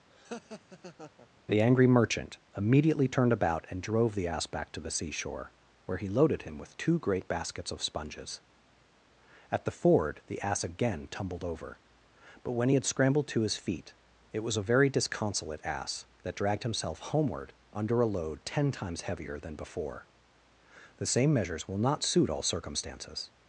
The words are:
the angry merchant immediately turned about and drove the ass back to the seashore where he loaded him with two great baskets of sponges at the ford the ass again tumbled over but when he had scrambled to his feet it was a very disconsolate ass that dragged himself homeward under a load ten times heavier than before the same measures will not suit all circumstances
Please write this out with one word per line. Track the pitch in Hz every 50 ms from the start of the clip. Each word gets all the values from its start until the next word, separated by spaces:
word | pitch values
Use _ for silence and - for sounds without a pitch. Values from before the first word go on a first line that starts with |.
| _ _ _ - - - 240 233 _ _ 220 190 _ _ 185 - - 180 160 - 156 151 _ - 120 _ _ _ _ -
the | 107 107
angry | 107 120 127 127 127
merchant | 123 127 123 113 - - - 67 - - _ _ _ _
immediately | 98 101 110 127 143 147 160 147 151 135
turned | 131 - 143 123 120
about | 117 101 98 85 82 80 - -
and | 92 92
drove | 90 - 107 113 117 117 104
the | 104 87
ass | 85 82 78 -
back | - - - - - -
to | -
the | 76 82
seashore | - - 87 78 71 - - 73 69 67 62 - _ _ _ _ _ _ _
where | - 92
he | 90 101
loaded | 95 98 123 156 151 101 - -
him | 80 76
with | 71 - - -
two | - - - 170 165
great | - 101 95 92 -
baskets | _ 87 85 90 - - - - -
of | 82 78
sponges | - - - 78 76 76 - - - - - - _ _ _ _ _ _ _ _ _ _ _ _ _ _ _ _ _ - - - - -
at | 107 101 -
the | 92
ford | - - - 175 170 123 80 73 69 - _
the | - 107 -
ass | - 101 101 - -
again | 90 87 - 123 120 104 - 101 -
tumbled | - - 101 92 90 85 92
over | 87 82 73 69 65 62 - _ _ _ _ _ _ _ _ - - - - _
but | -
when | 123 117 120 131
he | 139
had | 135 -
scrambled | - - - 135 135 139 151 135 -
to | - 120 110
his | 101 -
feet | - - - 90 - - - - _ _ _ _ _ _ _ -
it | 110 107
was | 120 104
a | 110 98 104
very | 120 131 139 139
disconsolate | 135 131 - - - - 110 104 95 - 85 78 78 76 -
ass | 82 73 67 - - - - - _ _ _ -
that | 92 -
dragged | - 101 101 104 104 -
himself | 117 107 - - - 78 -
homeward | - - - 151 156 127 78 69 69 - - _ _ _
under | - 104 107 107 120 120
a | 120
load | 113 98 90 80 78 76 78 _
ten | - - 151 143 143
times | 123 - 107 92 85 82
heavier | - - 90 78 76 71 71 76
than | - 82 78
before | 76 78 - - 90 80 69 60 64 - _ _ _ _ _ _ _ _ _ _ _ _ _ - - - - _
the | - 104
same | - - 120 131 151
measures | 156 120 95 82 82 78 -
will | - 95
not | 98 113 131 151 -
suit | - - - 180 143 87
all | 76 69
circumstances | - - - 85 - - 73 - - - - 67 - - 76 - - - _ _ _